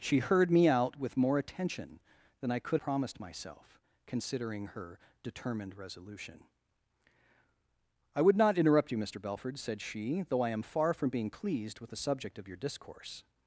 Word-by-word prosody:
She 140 - +3
heard 185 +7 +4
me 170 0 +8
out 125 -1 +3
with 130 -4 -6
more 130 +2 +4
attention 180 +5 -5 0.4
than 130 - -4
I 120 - 0
could 155 +5 -1
promised 140 -4 -3
myself, - - -13 0.3
considering 115 -5 -5
her 85 -5 -13 0.2
determined 105 -6 -7
resolution. 95 +1 -13 1.7
I - - +2
would 200 0 +8
not 215 -3 +6
interrupt 150 -5 +5
you, 115 - -1
Mister 105 -2 -5
Belford, 120 +7 -7
said 110 -4 -6
she, 115 - -4
though 125 -2 +1
I 115 - 0
am 110 -1 -3
far 160 +5 +1
from 140 -5 -1
being 110 -4 -3
pleased 125 - -5
with 115 - -15
the 110 - -12
subject 135 -3 -4
of 100 - -13
your 90 -1 -12
discourse. 140 +8 -9
125 Hz, 170 wpm, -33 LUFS, 110-150 Hz, 1.7 s, me